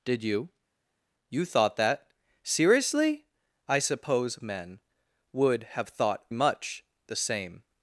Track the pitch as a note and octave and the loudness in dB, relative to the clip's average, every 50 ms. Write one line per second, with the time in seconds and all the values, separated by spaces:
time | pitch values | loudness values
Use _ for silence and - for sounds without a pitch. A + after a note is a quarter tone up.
0 | _ - B2 A#2 A2 A2 G#2 G#2 C3+ F3+ _ _ _ _ _ _ _ _ _ _ | _ -2 -2 -2 0 -2 -2 -2 -2 -6 _ _ _ _ _ _ _ _ _ _
1 | _ _ _ _ _ _ A#2 C#3+ F3 - - B2 A2 G#2 - - A2 G#2+ A2 - | _ _ _ _ _ _ -4 -4 -4 2 4 4 4 4 2 2 0 0 0 -2
2 | _ _ _ _ _ _ _ _ _ - - - D#3+ F3+ A#3 C#4 C4+ - - D4 | _ _ _ _ _ _ _ _ _ -6 0 2 6 6 6 4 4 0 0 2
3 | D#4 D#4 D4+ D4 _ _ _ _ _ _ _ _ _ - C#3 C#3+ C#3 - D3 A#2+ | 2 2 0 -2 _ _ _ _ _ _ _ _ _ -2 0 0 0 -2 -4 -4
4 | - D3+ C3+ A#2+ B2 B2 - - A#2+ G#2+ G2 F#2+ F2 F2 F#2 G#2 _ _ _ _ | -2 -2 0 0 0 -2 -6 -8 -8 -8 -8 -8 -10 -12 -16 -20 _ _ _ _
5 | _ _ _ _ _ _ - B2+ C#3 C3 B2 A2+ A2 - - B2 A2 - _ - | _ _ _ _ _ _ 0 2 2 2 2 0 -4 -8 -8 -8 -8 -8 _ -2
6 | B2 G#2+ G2 - _ _ A#2 A#2 C#3 D3 - - - - - - _ _ _ _ | 0 0 0 -4 _ _ -4 0 0 0 0 -2 -10 -12 -12 -14 _ _ _ _
7 | _ - A2+ - - - A#2 G#2 F#2+ F2+ F2 G2+ _ _ _ _ | _ -10 -6 -6 -4 -2 -4 -4 -4 -8 -12 -18 _ _ _ _